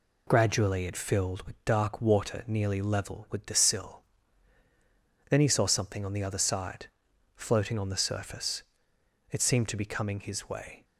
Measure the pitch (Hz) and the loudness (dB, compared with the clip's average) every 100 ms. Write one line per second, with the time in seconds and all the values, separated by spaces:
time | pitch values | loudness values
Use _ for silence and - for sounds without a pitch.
0 | _ _ - 120 113 - 104 92 90 - | _ _ 2 4 4 4 2 0 -2 -6
1 | - 104 92 92 - - - 107 104 - | -2 0 0 -6 -10 -6 0 2 0 0
2 | 113 104 - - - 110 104 98 104 104 | 4 4 4 -10 -4 0 0 0 0 -2
3 | - 104 - 107 - 107 - 101 90 - | -2 -12 -8 -10 -2 2 4 2 -8 -18
4 | _ _ _ _ _ _ _ _ _ _ | _ _ _ _ _ _ _ _ _ _
5 | _ _ _ 139 147 - 101 - 95 104 | _ _ _ 4 4 4 2 0 -2 -6
6 | 101 101 98 98 - 98 92 - - _ | -4 -2 -2 0 0 -2 -6 -10 -16 _
7 | _ _ _ _ - 113 98 113 95 92 | _ _ _ _ 2 2 2 -2 -2 -2
8 | - 98 - - - - _ _ _ _ | -2 -4 -8 -6 -6 -6 _ _ _ _
9 | _ _ _ - - 127 110 101 - - | _ _ _ -2 2 2 0 -4 -6 -4
10 | 104 101 - 98 - 104 - - _ | -4 -4 -6 -10 -8 -10 -10 -18 _